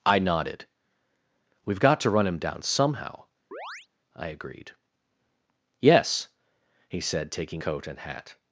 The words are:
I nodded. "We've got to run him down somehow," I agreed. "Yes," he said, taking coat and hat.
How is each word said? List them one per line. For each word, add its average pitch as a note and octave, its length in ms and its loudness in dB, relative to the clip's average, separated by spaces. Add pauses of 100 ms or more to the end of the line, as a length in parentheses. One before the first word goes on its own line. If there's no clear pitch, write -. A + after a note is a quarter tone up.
I G2+ 140 6
nodded. D#2+ 460 -2 (960)
"We've G2+ 160 -2
got D3 220 6
to - 80 2
run G2+ 180 4
him F2 120 -2
down D#2 240 -6
somehow," - 640 -2 (880)
I E2 140 -8
agreed. D2 440 -12 (1080)
"Yes," - 480 4 (600)
he F2 120 -6
said, D#2 320 -4
taking E2 300 -6
coat D2+ 280 -4
and D2+ 140 -12
hat. - 360 -14 (160)